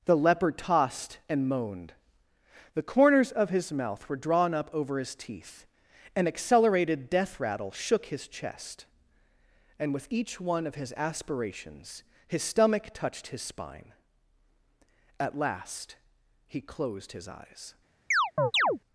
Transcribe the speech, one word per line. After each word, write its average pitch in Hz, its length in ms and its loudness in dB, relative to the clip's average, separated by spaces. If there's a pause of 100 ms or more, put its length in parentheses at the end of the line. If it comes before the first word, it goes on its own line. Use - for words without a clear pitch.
The 175 120 6
leper 170 340 4
tossed - 680 0 (100)
and 139 180 2
moaned. 104 460 -4 (800)
The 156 100 -2
corners 277 480 6
of 208 180 0
his 180 220 0
mouth 120 380 -4
were 143 60 -2
drawn 165 380 2
up 151 200 -4
over 143 240 -2
his 131 160 -6
teeth; - 540 -14 (480)
an 180 100 2
accelerated 175 840 4
death 185 320 0
rattle 107 320 -4
shook - 360 0
his - 200 -8
chest - 600 -12 (920)
and 147 160 -2
with 139 160 -6
each 226 320 -4
one 170 240 -2
of 143 100 -6
his 135 180 -8
aspirations, 117 1080 -6 (240)
his 170 160 -4
stomach 220 500 2
touched - 340 -6
his 120 140 -10
spine. 78 520 -12 (1300)
At 139 180 -4
last, - 600 -6 (500)
he 139 140 -8
closed 110 500 -8
his 90 160 -12
eyes. - 480 -18 (1200)